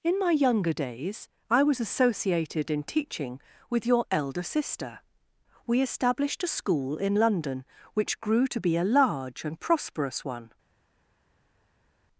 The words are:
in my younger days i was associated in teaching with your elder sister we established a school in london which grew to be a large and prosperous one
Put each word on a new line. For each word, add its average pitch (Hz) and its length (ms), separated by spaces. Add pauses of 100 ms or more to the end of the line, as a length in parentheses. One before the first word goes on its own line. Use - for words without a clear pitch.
in 349 140
my 370 140
younger 240 420
days 135 560 (200)
i 254 120
was 285 160
associated 180 920
in 147 140
teaching 135 580 (260)
with 240 180
your 240 240
elder 143 320
sister 131 580 (640)
we 240 160
established 262 600
a 339 60
school 143 480
in 196 200
london 170 500 (300)
which - 260
grew 226 260
to 220 140
be 165 160
a 170 80
large 190 600
and 160 140
prosperous - 680
one 120 300 (1700)